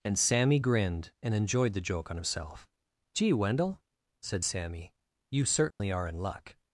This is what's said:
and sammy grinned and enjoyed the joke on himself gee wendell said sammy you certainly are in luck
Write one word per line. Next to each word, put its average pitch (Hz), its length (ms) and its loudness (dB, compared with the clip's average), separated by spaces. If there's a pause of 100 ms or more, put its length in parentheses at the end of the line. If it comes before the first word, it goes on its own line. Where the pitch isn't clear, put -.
and 101 140 0
sammy 131 420 4
grinned 104 540 2 (100)
and 113 140 0
enjoyed 107 380 2
the 95 80 -2
joke 85 280 -4
on 85 80 -6
himself - 540 -8 (460)
gee 214 180 2
wendell 131 480 0 (400)
said 92 240 -4
sammy 85 500 -6 (380)
you 135 140 0
certainly 101 480 0
are 90 160 -2
in 82 100 -6
luck - 380 -8 (160)